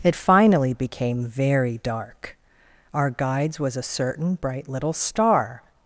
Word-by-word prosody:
It 175 Hz, -2 st, +4 dB
finally 185 Hz, -9 st, +5 dB
became 120 Hz, 0 st, -4 dB
very 130 Hz, -1 st, 0 dB
dark; 115 Hz, -3 st, -8 dB, 0.6 s
our 145 Hz, -1 st, +1 dB
guides 140 Hz, +4 st, -3 dB
was 135 Hz, -3 st, -3 dB
a 125 Hz, -, -5 dB
certain 145 Hz, +9 st, -3 dB
bright 135 Hz, -3 st, -7 dB
little 135 Hz, +4 st, -3 dB
star. 220 Hz, +6 st, +1 dB
135 Hz, 135 wpm, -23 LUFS, 125-160 Hz, 0.6 s, finally